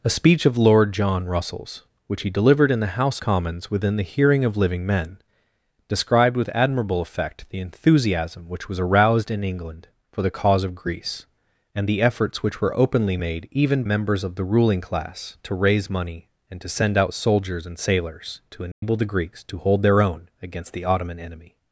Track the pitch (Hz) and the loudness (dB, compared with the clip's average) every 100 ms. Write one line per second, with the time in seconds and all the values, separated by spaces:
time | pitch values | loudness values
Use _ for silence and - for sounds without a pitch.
0 | 120 - 165 170 147 120 113 110 104 98 | 0 4 4 6 4 4 6 6 4 0
1 | 101 92 90 87 - - - - _ _ | 0 0 -2 -2 -4 -10 -12 -16 _ _
2 | _ 101 101 98 113 143 143 120 104 95 | _ -6 -2 2 4 6 4 2 -2 0
3 | 135 - - 95 85 85 - 101 101 104 | -2 -2 0 0 0 -6 -6 -2 0 -2
4 | 95 - 143 139 123 104 92 90 92 98 | -4 2 4 4 2 2 0 0 0 -2
5 | 82 95 _ _ _ _ _ _ _ 104 | -2 -12 _ _ _ _ _ _ _ -6
6 | - 117 123 123 113 - 131 131 104 90 | 2 4 4 2 -4 0 0 0 -2 -2
7 | 85 - 78 - - 95 90 - 160 156 | -2 -6 -6 -8 -12 -10 -10 0 4 4
8 | 117 85 82 - 85 90 - 90 90 98 | 4 -2 -4 -10 -12 -12 -8 -4 2 4
9 | 107 117 107 107 98 92 82 82 - _ | 6 4 0 -4 -4 -6 -10 -14 -20 _
10 | _ - 95 - 101 95 95 90 87 85 | _ -4 -4 0 2 2 0 -6 -8 -8
11 | - - - _ _ _ _ 104 101 101 | -10 -12 -16 _ _ _ _ -4 -2 2
12 | 117 - 107 - 107 - 104 - 123 123 | 0 0 -4 -2 -6 -2 -4 0 0 2
13 | 104 90 85 82 92 135 143 139 110 104 | 0 -2 -4 -6 -6 -2 0 0 0 -2
14 | 104 101 95 92 92 113 117 92 - 85 | 0 -2 -2 -6 0 2 4 2 -2 -6
15 | - - - - - 95 98 104 95 92 | -6 -14 -16 -18 -8 0 2 2 -2 -6
16 | 85 82 _ _ _ 90 90 - 107 98 | -6 -10 _ _ _ -14 -10 -2 0 2
17 | 92 - 117 104 92 87 82 85 - 92 | 0 0 0 0 0 -10 -10 -8 -2 -2
18 | 85 82 - - _ - 90 - 107 113 | -2 -12 -18 -18 _ -12 -12 -8 -4 -2
19 | 107 95 82 - - 85 98 98 101 101 | -2 -2 -4 -10 -14 -4 0 2 4 4
20 | 101 82 87 _ 92 87 87 90 90 92 | 2 -2 -14 _ -12 -12 -10 -8 -2 -2
21 | 87 85 82 80 82 _ _ | -2 -10 -14 -16 -20 _ _